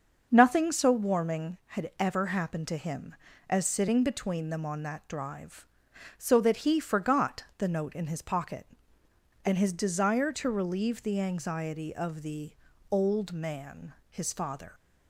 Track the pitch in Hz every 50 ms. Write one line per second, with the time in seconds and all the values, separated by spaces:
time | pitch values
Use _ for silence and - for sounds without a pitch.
0 | _ _ _ _ _ _ 240 233 247 247 - 330 320 339 302 - - 254 254 226
1 | 202 196 196 175 165 165 165 160 160 165 180 - _ _ - 202 160 - _ -
2 | 190 185 - 185 196 180 185 196 165 - - 165 160 - 175 147 - 170 139 -
3 | - - - - - - - - _ - - 190 180 - - - 202 185 226 247
4 | 254 277 226 - - 196 175 165 160 156 160 160 156 151 151 151 151 151 151 156
5 | _ - 165 147 135 139 151 151 - - - - - _ _ _ _ _ _ -
6 | - - - _ - - 254 233 208 226 220 - - 294 311 320 - - - 202
7 | 175 247 269 285 156 - - - - - _ - 202 180 170 160 151 147 - 170
8 | 170 147 165 - - - 196 208 - - - - - _ - _ _ _ - _
9 | _ _ _ _ _ _ _ _ - 190 190 180 208 196 180 170 208 196 170 180
10 | 196 202 220 247 277 311 262 - - 262 220 202 185 175 185 190 208 233 233 -
11 | - 220 202 196 190 190 180 175 - 180 160 165 160 160 156 156 160 156 - -
12 | 170 170 156 156 151 156 151 151 151 147 - - - - _ _ - - 202 196
13 | 196 196 208 214 202 180 180 160 160 160 151 135 139 143 - 160 165 165 - _
14 | _ _ - - 165 - - - 170 147 135 139 - 82 - - _ _ _ _
15 | _